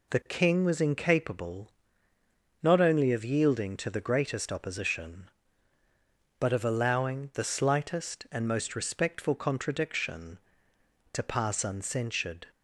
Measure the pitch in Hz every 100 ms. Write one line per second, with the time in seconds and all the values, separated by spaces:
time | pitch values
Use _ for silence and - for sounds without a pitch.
0 | _ - _ - 175 175 185 160 151 139
1 | - 165 160 95 87 95 107 _ _ _
2 | _ _ _ _ _ _ 156 180 175 156
3 | 135 120 113 143 151 117 98 98 110 104
4 | - 127 143 110 - 92 - 92 95 -
5 | 80 85 90 _ _ _ _ _ _ _
6 | _ _ _ _ 127 120 117 113 120 123
7 | 131 131 139 - 110 - 139 147 143 170
8 | - - - 123 113 113 - 120 - -
9 | 165 - - 139 - 131 - 139 156 -
10 | - 82 82 92 _ _ _ _ _ _
11 | _ - - 127 110 - 104 98 - 131
12 | 117 - 87 85 - _